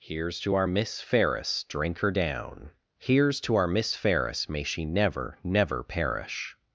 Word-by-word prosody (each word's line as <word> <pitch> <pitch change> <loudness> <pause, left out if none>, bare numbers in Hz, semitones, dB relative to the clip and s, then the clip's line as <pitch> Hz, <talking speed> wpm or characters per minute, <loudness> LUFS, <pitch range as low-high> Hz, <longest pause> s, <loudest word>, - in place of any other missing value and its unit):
"Here's 85 +2 -5
to 100 +1 0
our 95 -1 +3
Miss 100 +4 -1
Ferris, - - +1
drink 85 +3 -3
her 105 -1 +1
down! 85 -8 -3 0.3
Here's 140 +1 +3
to 115 - +1
our 90 - +4
Miss 105 +6 +1
Ferris, - - 0
may 75 -1 -3
she 75 +3 -3
never, 80 -6 -1
never 100 +3 +1
perish! - - -4
90 Hz, 160 wpm, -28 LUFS, 80-105 Hz, 0.3 s, our